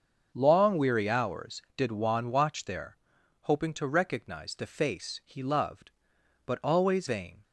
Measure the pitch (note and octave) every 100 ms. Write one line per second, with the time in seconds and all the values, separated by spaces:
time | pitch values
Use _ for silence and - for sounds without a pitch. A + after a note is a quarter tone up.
0 | _ _ _ B2 C#3 E3+ G#3 F3+ C3+ A#2
1 | G#2 B2 A2 D#2+ - - _ - B2+ G#2
2 | A2 A2+ A#2+ C3 D3+ - - F2 C#2 _
3 | _ _ _ _ - D3 D#3+ D#3 C#3+ D#3
4 | F#3 A#2+ - D#2+ - - A#2 - D3+ F2
5 | - - _ C#3 C3 D3 F2 E2+ - _
6 | _ _ _ _ - B2 C3+ E3+ F#3+ F#3+
7 | F3 G#2+ F2 F2 _